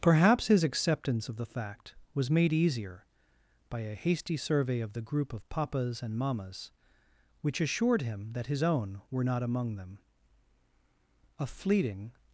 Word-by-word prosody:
Perhaps 180 +8 +7
his 205 -6 +7
acceptance 135 -6 +1
of 115 - -7
the 120 - -4
fact 115 -1 -9 0.2
was 135 -1 0
made 165 +1 +5
easier 125 - 0 0.6
by 120 - -5
a 105 -1 -7
hasty 170 - -1
survey 130 -4 +1
of 110 -2 -6
the 120 - -5
group 140 +3 -3
of 105 - -10
papas 130 -6 -3
and 115 -2 -5
mamas, 110 -8 -4 0.7
which 150 -1 -1
assured 230 - +3
him 110 -2 -6
that 120 0 -5
his 145 +2 -1
own 105 -13 0
were 130 -1 0
not 125 -1 0
among 120 -2 -2
them. 95 +1 -14 1.4
A 145 - -3
fleeting 120 - -1
125 Hz, 155 wpm, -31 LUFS, 110-155 Hz, 1.4 s, Perhaps